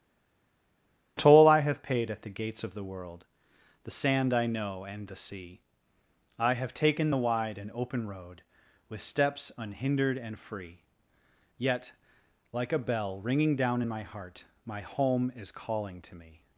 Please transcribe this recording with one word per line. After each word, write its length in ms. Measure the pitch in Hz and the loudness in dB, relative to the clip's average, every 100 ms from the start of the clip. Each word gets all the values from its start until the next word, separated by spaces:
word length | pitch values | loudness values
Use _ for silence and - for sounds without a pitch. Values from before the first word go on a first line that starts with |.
| _ _ _ _ _ _ _ _ _ _ _ - | _ _ _ _ _ _ _ _ _ _ _ 4
Toll 300 | 147 151 156 | 10 12 12
I 140 | 156 | 8
have 200 | 147 143 | 2 -4
paid 300 | - 123 110 | -2 -2 -2
at 100 | 104 | -6
the 80 | 107 | -8
gates 320 | 95 110 110 | -6 -6 -6
of 120 | 104 | -8
the 100 | 101 | -8
world, 400 | 98 95 90 85 - _ _ _ _ _ | -8 -8 -10 -14 -20 _ _ _ _ _
The 80 | - | -8
sand 420 | - 139 135 131 | -2 2 2 2
I 140 | 120 117 | 2 2
know 380 | 113 104 95 | -2 -4 -6
and 240 | 98 104 101 | -10 -10 -10
the 80 | 95 | -10
sea; 460 | - 101 87 92 _ _ _ _ _ _ _ - | -10 -10 -12 -18 _ _ _ _ _ _ _ -2
I 160 | 117 | 0
have 180 | 123 127 | 0 -4
taken 380 | - 156 151 151 | 2 2 4 0
the 80 | 135 | 2
wide 420 | 120 113 113 98 | 2 0 -2 -6
and 140 | 101 | -8
open 320 | 117 123 127 107 | -6 -4 -4 -6
road, 360 | 95 87 87 _ _ _ _ _ | -8 -12 -16 _ _ _ _ _
With 100 | 107 | -8
steps 500 | - - 143 143 - - | -4 2 0 0 -12 -8
unhindered 640 | 107 98 135 139 135 131 | -10 -4 0 2 0 -2
and 200 | 117 107 | -6 -12
free; 440 | - 101 87 90 _ _ _ _ _ _ _ _ | -10 -10 -10 -18 _ _ _ _ _ _ _ _
Yet, 380 | 131 127 - - _ _ _ _ _ | -2 -2 -6 -20 _ _ _ _ _
like 220 | 120 120 | -4 -2
a 120 | 156 120 | -2 0
bell 320 | 117 101 98 | -2 -2 -4
ringing 380 | 107 139 156 135 | -2 2 2 2
down 260 | 127 123 | 0 0
in 80 | 120 | -2
my 140 | 110 | -4
heart, 440 | 104 107 90 - - _ | -8 -12 -12 -16 -20 _
My 160 | 113 104 | -10 -10
home 500 | 98 - 135 127 127 | -8 0 2 2 0
is 160 | 123 98 | -4 -14
calling 500 | - - 110 101 90 | -12 -6 -4 -4 -10
to 140 | - | -14
me. 260 | 87 82 80 _ | -18 -18 -20 _